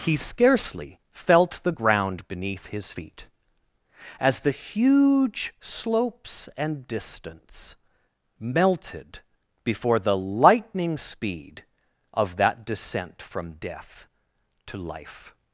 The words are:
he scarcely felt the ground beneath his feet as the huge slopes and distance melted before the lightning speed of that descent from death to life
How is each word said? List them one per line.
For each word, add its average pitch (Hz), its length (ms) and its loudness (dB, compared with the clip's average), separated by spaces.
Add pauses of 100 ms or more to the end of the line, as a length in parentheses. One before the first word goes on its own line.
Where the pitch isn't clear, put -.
he 160 120 2
scarcely 208 840 0 (120)
felt 180 500 4
the 175 100 0
ground 101 600 2
beneath 95 380 -6
his - 260 -8
feet - 380 -14 (920)
as 131 200 2
the 143 120 0
huge 269 1080 2
slopes - 960 -4
and 147 320 -4
distance - 880 -10 (640)
melted 143 800 -2 (420)
before 117 380 2
the 101 160 2
lightning 165 800 2
speed 80 680 -8 (480)
of 98 240 -2
that 101 300 2
descent 98 560 -6
from 85 300 -10
death - 560 -14 (580)
to - 120 -12
life 80 580 -14 (160)